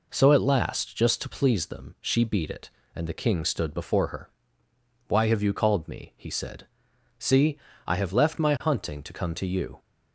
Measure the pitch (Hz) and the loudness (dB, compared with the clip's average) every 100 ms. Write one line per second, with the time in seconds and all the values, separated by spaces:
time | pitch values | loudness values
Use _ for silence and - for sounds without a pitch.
0 | _ - 139 143 110 135 87 - - - | _ 4 6 6 4 2 0 -4 -8 0
1 | 117 - - - 139 104 - - 65 - | 0 0 -6 0 2 2 -2 -10 -12 -10
2 | - 117 113 101 76 - - _ _ - | -4 0 0 0 -2 -8 -12 _ _ -6
3 | 82 - 120 90 78 - 80 80 - 101 | -6 -2 0 0 -2 -2 -4 -4 0 0
4 | 82 73 - _ _ _ _ _ _ _ | 0 -4 -14 _ _ _ _ _ _ _
5 | _ 104 113 110 101 101 107 101 76 57 | _ 2 2 2 0 2 2 2 -2 -12
6 | - _ 82 - - - - _ _ _ | -12 _ -10 -8 -8 -12 -18 _ _ _
7 | _ _ - 135 151 143 - - - 90 | _ _ 2 4 4 0 -16 -16 -4 -2
8 | 95 92 156 - 151 147 156 131 - 73 | 0 2 2 2 0 0 0 -2 -4 -10
9 | - - 87 82 95 92 65 - _ _ | -10 -6 -4 -2 -2 -2 -4 -8 _ _
10 | _ | _